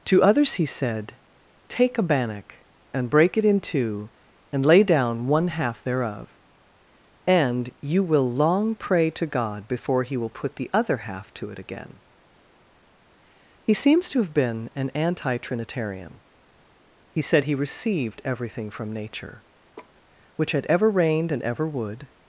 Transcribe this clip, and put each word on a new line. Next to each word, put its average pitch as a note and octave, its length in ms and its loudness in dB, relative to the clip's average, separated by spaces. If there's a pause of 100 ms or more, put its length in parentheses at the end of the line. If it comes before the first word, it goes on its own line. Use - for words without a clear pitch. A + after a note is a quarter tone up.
To - 180 4
others B3+ 300 4
he E3 120 0
said, A2+ 500 -6 (520)
"Take B3 300 0
a A3 60 0
bannock, B2 520 -2 (380)
and B2 160 -2
break D#3 280 4
it G#3+ 80 0
in G3+ 140 4
two, A2 500 -2 (420)
and C3+ 140 0
lay F3 180 8
down B2 440 2
one D#3 220 2
half D3 360 -4
thereof, A#2+ 560 -4 (880)
and B2 540 2
you E3+ 220 0
will C#3+ 280 2
long F3+ 440 2
pray E3 360 0
to D#3+ 160 -4
God G#2+ 420 -4
before B2+ 340 0
he B2 140 -4
will A#2 140 -4
put - 260 -8
the - 160 -8
other F#3+ 260 0
half G2+ 360 -10
to G#2 160 -10
it F#2+ 80 -14
again!" - 420 -14 (1600)
He G#3+ 140 2
seems D#4+ 360 4
to C4+ 80 0
have F3 140 -2
been A#2 420 -2
an C3+ 160 -2
anti D3+ 460 -2
trinitarian. A2 840 -8 (880)
He D#3+ 100 -2
said C#3+ 240 2
he D3 100 -2
received C#3 680 -4
everything A#2 460 -6
from G#2+ 220 -8
nature, A2 500 -10 (920)
which D#3 160 -2
had C#3+ 160 -2
ever G3 220 4
reigned E3 420 2
and B2+ 100 -4
ever A#2+ 240 -2
would. C3 420 -6 (200)